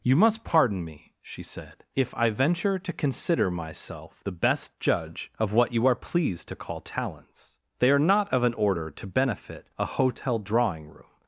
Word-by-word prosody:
"You 130 +1 +4
must 225 +6 +4
pardon 115 - +3
me," 80 -2 -13
she - - -10
said, - - -10
"if 130 -2 0
I 115 -1 +3
venture 175 - +1
to 180 -2 -5
consider 145 - +2
myself 80 -3 -8
the 100 - -3
best 90 -3 0
judge - - -2
of 110 -2 0
what 120 +2 +4
you 115 +1 +2
are 130 -2 +5
pleased 145 - -2
to - - -7
call - - -7
talents. - - -8 0.2
They 125 - +6
are 140 - +6
not 195 +7 +3
of 125 -1 +3
an 120 -1 +2
order 95 -8 0
to - - -10
benefit 125 +1 -2
a - - -1
hotel 130 -2 0
drawing 105 -6 0
room." 75 - -20
120 Hz, 185 wpm, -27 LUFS, 100-145 Hz, 0.2 s, They